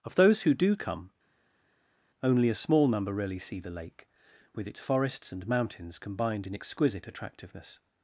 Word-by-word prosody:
Of - - -12
those 205 +4 +7
who 160 -7 +5
do 185 +9 +3
come, 95 - -8 1.1
only 125 -2 +4
a - - 0
small 155 +4 +4
number 100 -4 -1
really 100 -2 -4
see 95 +1 -8
the 90 - -12
lake 85 -1 -13 0.5
with - - -8
its - - -11
forests 135 0 -1
and 95 +3 -10
mountains 105 -8 -3
combined 105 0 -4
in 95 - -8
exquisite 100 - -2
attractiveness. - - -14
110 Hz, 165 wpm, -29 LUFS, 95-135 Hz, 1.1 s, those